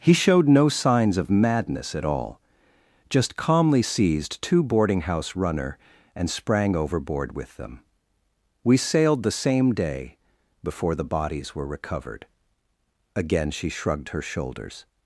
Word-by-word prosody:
He 170 - +8
showed 175 -2 +5
no 140 +1 +8
signs 120 -8 +3
of 90 - -3
madness 115 +2 +1
at - - -6
all; 75 -5 -4 0.7
just 130 -3 +1
calmly 160 -6 +3
seized 80 -10 -1
two 175 -2 +3
boarding 110 - +2
house 85 0 -5
runner 75 -7 -3 0.4
and - - -3
sprang 100 -2 0
overboard 75 -4 -4
with - - -11
them. - - -14 0.8
We 125 +2 +6
sailed 155 0 +2
the 110 - 0
same 130 +1 +1
day, 65 -8 -5 0.5
before - - -3
the - - -4
bodies 75 -3 -5
were 70 -3 -7
recovered." 75 0 -9 0.9
Again 80 -2 -1
she - - -5
shrugged 75 -3 -5
her - - -6
shoulders. 65 -1 -9
100 Hz, 140 wpm, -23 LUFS, -, 0.9 s, He